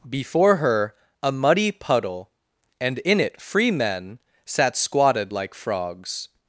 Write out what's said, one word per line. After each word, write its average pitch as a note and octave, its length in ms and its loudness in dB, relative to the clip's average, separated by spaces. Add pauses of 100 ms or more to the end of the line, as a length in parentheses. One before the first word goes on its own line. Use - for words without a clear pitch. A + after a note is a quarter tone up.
Before E3+ 480 2
her A2+ 380 0 (260)
a C#3 100 0
muddy E3+ 400 2
puddle F#2+ 580 -2 (500)
and B2+ 200 -2
in F#3+ 200 2
it - 240 -2
free A3+ 300 0
men G2+ 480 -4 (260)
sat C3 320 0
squatted A#2+ 560 0
like G2 240 -6
frogs. F#2 760 -6 (200)